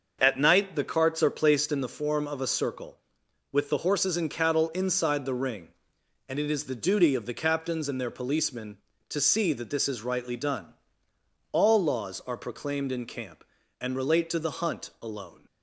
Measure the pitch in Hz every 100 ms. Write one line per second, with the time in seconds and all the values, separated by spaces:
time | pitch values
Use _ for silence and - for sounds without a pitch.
0 | _ _ 131 131 147 185 196 151 - 160
1 | 160 160 151 - 156 147 - 143 127 -
2 | 151 151 147 139 135 - 127 - 80 -
3 | _ _ _ _ _ 139 139 143 180 196
4 | 190 165 160 - 165 160 160 180 190 -
5 | 156 147 135 127 131 107 82 _ _ _
6 | _ _ - 135 151 147 117 123 170 208
7 | 165 127 104 117 160 160 165 165 143 131
8 | 123 120 127 156 - 120 107 104 _ _
9 | _ 151 - 220 196 120 110 139 - 120
10 | 117 123 123 120 143 123 82 _ _ _
11 | _ _ _ _ _ 160 208 226 160 123
12 | 98 92 - 120 127 - 143 143 139 127
13 | 120 - 101 - - _ _ _ 127 127
14 | 135 170 170 170 156 - 170 110 - _
15 | 113 104 90 82 _ _